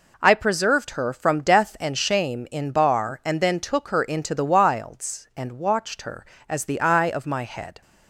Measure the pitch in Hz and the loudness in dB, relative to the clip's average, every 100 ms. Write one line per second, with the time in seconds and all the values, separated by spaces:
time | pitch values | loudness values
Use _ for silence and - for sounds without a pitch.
0 | _ _ 185 214 220 170 196 277 - - | _ _ 4 4 2 0 2 0 -2 -4
1 | 123 131 170 151 143 190 208 - 165 135 | -4 0 0 2 4 4 4 -6 -6 -4
2 | - 202 156 120 120 151 143 135 151 120 | 0 0 0 -6 -8 -6 -2 2 2 2
3 | 110 135 160 156 180 175 - 285 - 175 | -2 -6 -4 0 0 0 -2 -4 0 -2
4 | - 156 151 147 143 185 190 120 101 - | 0 -4 -4 -4 2 4 4 2 -8 -12
5 | - - - - 127 123 180 220 - - | -12 -12 -14 -10 -10 -6 -2 -2 -4 -12
6 | - - - - - 151 - 139 160 170 | -12 -14 -20 -20 -8 -6 -4 -2 2 2
7 | 170 147 147 135 120 - 85 - _ _ | 2 -2 -4 -6 -6 -12 -14 -16 _ _